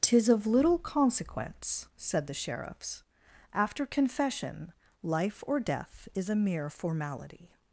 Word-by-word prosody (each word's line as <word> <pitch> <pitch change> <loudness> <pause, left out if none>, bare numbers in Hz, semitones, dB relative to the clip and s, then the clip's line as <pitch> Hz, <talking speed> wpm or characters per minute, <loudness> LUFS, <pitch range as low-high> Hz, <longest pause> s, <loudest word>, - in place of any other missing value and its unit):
"'Tis 235 -1 +7
of 225 -3 +6
little 290 +10 +6
consequence," 275 -7 0
said - - -1
the - - -7
sheriffs. - - -6 0.5
"After 210 +7 +1
confession, 255 - -1 0.3
life 170 +5 -1
or 285 +1 +2
death 235 - -5
is 190 +1 -3
a 215 - +1
mere 180 -8 +1
formality." 150 - -6
215 Hz, 125 wpm, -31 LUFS, 165-265 Hz, 0.5 s, Tis